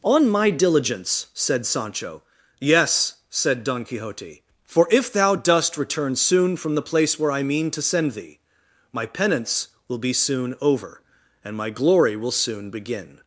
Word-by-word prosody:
"On 300 0 +5
my 210 -1 +3
diligence!" 160 - +1
said - - -1
Sancho. - - -5 0.4
"Yes," 155 +1 +4 0.2
said 120 -3 0
Don 125 -2 -4
Quixote, 110 -3 -11 0.2
"for 170 +1 +3
if 245 +1 +3
thou 195 -1 +4
dost 170 -2 +2
return 140 -2 -3
soon 180 +4 +3
from 155 -1 -5
the 150 - 0
place 155 -1 +1
where 150 -2 +1
I 140 0 -2
mean 150 +3 -1
to 150 0 -5
send 155 -2 +1
thee, 75 -9 -15 0.5
my - - -4
penance - - -1 0.2
will 125 - -4
be 125 +2 -3
soon 130 0 0
over, 135 -9 -1 0.4
and 105 +1 -11
my 110 0 -5
glory 135 - +3
will 120 +4 -5
soon 110 -5 -2
begin. 105 -1 -9
145 Hz, 165 wpm, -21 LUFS, 125-170 Hz, 0.5 s, On